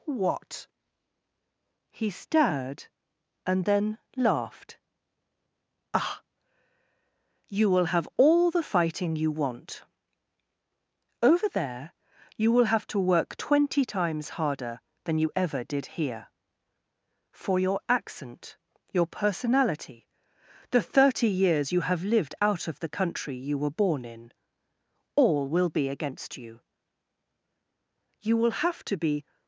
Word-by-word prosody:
"What?" 235 Hz, -, -3 dB, 1.2 s
He 220 Hz, -2 st, -3 dB
stared, 150 Hz, -, 0 dB, 0.6 s
and 185 Hz, -1 st, 0 dB
then 210 Hz, +2 st, +1 dB, 0.2 s
laughed. 250 Hz, -3 st, -1 dB, 1.2 s
"Ah!" -, -, -1 dB, 1.3 s
"You 210 Hz, +1 st, +2 dB
will 180 Hz, -1 st, +4 dB
have 170 Hz, -1 st, 0 dB
all 340 Hz, +5 st, +6 dB
the 345 Hz, -1 st, +1 dB
fighting 170 Hz, -, 0 dB
you 155 Hz, 0 st, 0 dB
want 140 Hz, -6 st, -5 dB, 1.4 s
over 355 Hz, +5 st, +5 dB
there. 140 Hz, -, -5 dB, 0.4 s
You 220 Hz, +1 st, +3 dB
will 245 Hz, 0 st, +6 dB
have 220 Hz, -1 st, +1 dB
to 205 Hz, -, -2 dB
work 180 Hz, -3 st, +1 dB
twenty 290 Hz, -1 st, +2 dB
times 170 Hz, -8 st, -3 dB
harder 135 Hz, -6 st, -3 dB, 0.2 s
than 160 Hz, -2 st, -1 dB
you 160 Hz, 0 st, +1 dB
ever 155 Hz, -9 st, -1 dB
did 145 Hz, +3 st, -6 dB
here, 120 Hz, -8 st, -4 dB, 1.0 s
for 185 Hz, -1 st, -1 dB
your 185 Hz, +1 st, 0 dB
accent, 140 Hz, -, -3 dB, 0.4 s
your 175 Hz, -2 st, +3 dB
personality, 210 Hz, -, -1 dB, 0.6 s
the 245 Hz, -3 st, +4 dB
thirty 270 Hz, -3 st, +4 dB
years 180 Hz, -7 st, +2 dB
you 180 Hz, -, +3 dB
have 185 Hz, +5 st, 0 dB
lived 160 Hz, -10 st, +1 dB
out 205 Hz, -5 st, +1 dB
of 160 Hz, -4 st, -6 dB
the 160 Hz, -3 st, -7 dB
country 170 Hz, -7 st, -3 dB
you 140 Hz, +3 st, -3 dB
were 150 Hz, +7 st, -1 dB
born 155 Hz, -10 st, 0 dB
in, 115 Hz, 0 st, -14 dB, 0.9 s
all 150 Hz, -, +4 dB
will 175 Hz, +3 st, +2 dB
be 140 Hz, -3 st, -1 dB
against 140 Hz, 0 st, -6 dB
you. 115 Hz, -2 st, -14 dB, 1.6 s
You 225 Hz, +2 st, +2 dB
will 235 Hz, +4 st, +1 dB
have 345 Hz, 0 st, -1 dB
to 200 Hz, -, -2 dB
be 150 Hz, -3 st, -1 dB
180 Hz, 120 wpm, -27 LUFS, 145-220 Hz, 1.6 s, all